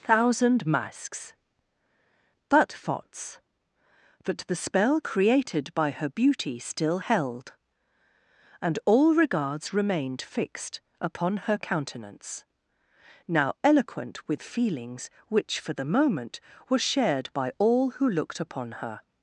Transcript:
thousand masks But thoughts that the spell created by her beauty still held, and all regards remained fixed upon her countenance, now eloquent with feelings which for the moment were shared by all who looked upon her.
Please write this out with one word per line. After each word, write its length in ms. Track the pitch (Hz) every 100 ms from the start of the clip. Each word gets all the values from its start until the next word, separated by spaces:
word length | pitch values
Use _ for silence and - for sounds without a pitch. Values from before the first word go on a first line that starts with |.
thousand 600 | - 220 240 233 247 247
masks 680 | 156 143 101 - - - - _ _ _ _ _ _ _ _ _ _ _ _
But 220 | - -
thoughts 680 | - - 135 _ - - - _ _ _ _ _ _ _ _
that 160 | - 175 -
the 80 |
spell 440 | 180 - 190 226 311
created 720 | - 196 202 269 - 156 139
by 160 | - 151
her 180 | 143 151
beauty 480 | - 262 269 - 120
still 420 | - - 156 180
held, 560 | - 214 135 120 - _ _ _ _ _ _ _ _ _ _ -
and 160 | 175 151
all 300 | - 233 311
regards 580 | 320 320 165 139 151 -
remained 500 | 196 202 175 131 127
fixed 580 | - - 180 - - - _ _
upon 360 | 165 - 175 202 -
her 100 | 208
countenance, 880 | - 175 135 127 104 - - - _ _ _ _ _ _ - - -
now 280 | 165 139 -
eloquent 640 | - 196 - - 123 - -
with 120 | 147
feelings 720 | - - 233 143 120 123 - _ _
which 320 | 214 - -
for 140 | -
the 120 | 143
moment 540 | 135 220 302 156 117 - _ - -
were 100 | 254
shared 500 | - 285 220 139 131
by 180 | 143 127 -
all 320 | 214 247 262
who 180 | - 277
looked 300 | 170 - -
upon 340 | 151 139 120 113
her. 200 | 120 107 _ _